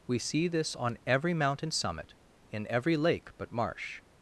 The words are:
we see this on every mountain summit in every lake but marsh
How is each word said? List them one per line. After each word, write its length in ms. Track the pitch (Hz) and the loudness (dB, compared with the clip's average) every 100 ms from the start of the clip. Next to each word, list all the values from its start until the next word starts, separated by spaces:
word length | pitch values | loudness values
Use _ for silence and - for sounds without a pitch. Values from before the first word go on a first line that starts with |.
| - | 0
we 120 | 123 | -2
see 280 | - 151 175 | 0 0 2
this 280 | 165 156 | 0 -2
on 240 | - 120 117 - | -2 -4 -2 2
every 280 | 131 170 | 2 2
mountain 380 | 170 143 139 160 | 2 2 0 -2
summit 420 | - 101 80 - - - - - | -2 -2 -4 -10 -18 -20 -20 -10
in 160 | 107 104 | -8 0
every 280 | 117 147 160 | 0 2 4
lake 340 | 165 110 - - | 4 2 -4 -10
but 140 | 95 | -6
marsh 500 | 117 104 - - - - - | -2 -2 -4 -10 -12 -18 -20